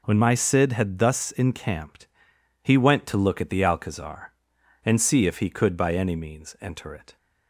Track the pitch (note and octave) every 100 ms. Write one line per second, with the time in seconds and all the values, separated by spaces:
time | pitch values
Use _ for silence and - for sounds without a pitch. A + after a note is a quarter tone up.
0 | - G#2 A#2 A#2+ - C3+ C3+ A#2 G2+ F#2+
1 | A#2 C3+ - - B2+ A#2+ - E2 D2+ _
2 | - _ _ _ _ _ - C3+ C3 C#3
3 | - G2+ G2 E2+ E2 F#2+ F#2 E2+ - -
4 | D2+ D2+ - _ _ _ _ _ - A2+
5 | - C#3 F2+ - F#2+ - G#2+ F2 F2 F2
6 | F#2 E2 D#2+ D#2 D#2 - - D#2 D#2 D2
7 | - _ _ _